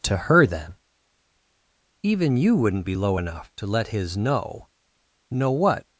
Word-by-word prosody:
"To - - +1
her, - - +6
then." - - -7 1.3
"Even 180 -11 +1
you 225 - +4
wouldn't 100 - 0
be 95 - -4
low 95 0 -1
enough 85 -3 -7
to 105 - -9
let 110 +2 -1
his 95 -5 -5
know" 105 - -3 0.6
"Know 130 +1 0
what?" 185 +9 +1
110 Hz, 150 wpm, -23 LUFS, 95-135 Hz, 1.3 s, her